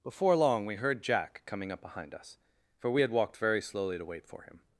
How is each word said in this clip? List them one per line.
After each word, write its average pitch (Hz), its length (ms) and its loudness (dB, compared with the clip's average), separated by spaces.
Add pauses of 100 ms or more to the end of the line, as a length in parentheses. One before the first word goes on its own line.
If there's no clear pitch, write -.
Before 180 320 2
long 127 300 4
we 104 120 -6
heard 123 260 -2
Jack 107 420 -2
coming 95 260 -6
up 92 140 -8
behind 80 320 -12
us, - 240 -18 (400)
for 123 140 -2
we 139 100 4
had 131 120 4
walked 113 260 2
very 110 240 2
slowly 95 360 -4
to 87 60 -8
wait 82 240 -10
for - 140 -16
him. - 240 -20 (140)